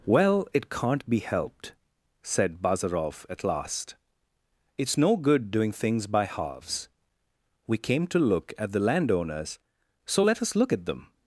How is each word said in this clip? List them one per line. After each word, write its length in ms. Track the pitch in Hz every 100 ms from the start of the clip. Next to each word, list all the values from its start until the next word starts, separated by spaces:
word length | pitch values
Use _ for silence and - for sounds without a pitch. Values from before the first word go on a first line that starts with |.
"Well, 420 | - 123 196 101 -
it 160 | - -
can't 380 | - 120 139 -
be 120 | 117
helped," 540 | - 95 78 _ - _ _ _ _ _
said 380 | - - 95 82
Bazarov 640 | 92 95 95 87 78 - -
at 140 | 92
last. 520 | 98 78 71 - - - _ _ _ _ _ _ _ -
"It's 200 | 135 -
no 180 | 156
good 360 | 226 143 147 104
doing 200 | 107 107
things 360 | 104 110 113 101
by 180 | 107
halves. 640 | 101 - 76 65 - - - _ _ _ _ _ _ _ -
We 100 | 113
came 300 | - 131 175
to 120 | 175
look 340 | 131 87 - -
at 140 | 104
the 80 | 101
landowners, 800 | 101 165 139 90 82 76 78 - _ _ _ _
so 180 | - -
let 200 | 202 233
us 140 | 233
look 180 | 202 247
at 140 | 104 87
them!" 220 | 65 - _